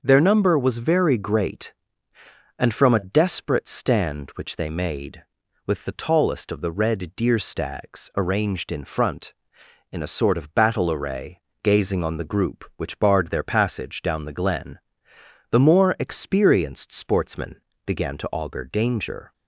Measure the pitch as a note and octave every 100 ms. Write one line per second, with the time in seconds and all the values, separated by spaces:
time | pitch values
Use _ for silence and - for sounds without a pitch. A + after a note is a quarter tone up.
0 | B2+ C3+ F3 G#3+ F#3 D#3 B2+ A#2 B2 F3+
1 | F3 A#2 G2+ G#2+ F#2 - - _ _ _
2 | _ _ - _ _ - B2 - C3+ A2+
3 | F#2 D3 F3+ - - C3 - - - A2+
4 | E2+ D2 C#2 - - - D#2+ D#2+ F2+ C#2+
5 | C#2+ - _ _ _ _ - G2+ - -
6 | - D#3+ A2 C2+ - D2+ E2+ E2+ A2 G#2+
7 | F2 - A#2+ A2+ - - C#2 C#2 - -
8 | - - F2+ G2 G#2+ F#2 - D2+ C#2+ -
9 | A2+ D2+ - _ _ _ - _ _ F2
10 | D2+ - A2 F2 D2+ - A2 A2 E2+ D#2
11 | C#2+ C2 C2+ F2+ _ _ G#2 G#2+ F#2+ F#2
12 | E2 D#2+ D#2+ G#2 F2+ - - _ D#2+ -
13 | G#2 G2 F2 D#2+ - A2 G2+ - C2 -
14 | F2 D#2 D2+ D2 F#2+ D#2+ C#2+ - _ _
15 | _ - - _ _ B2 C#3 F3+ F#3+ -
16 | B2 - - G3 G3 G#2+ C#2+ C2+ - -
17 | - G2 D#2+ D2 C2+ - _ _ - F#2
18 | D#2+ C#2+ - D#2+ D#2 C2 C2 G2+ A#2+ A#2
19 | - G1+ - _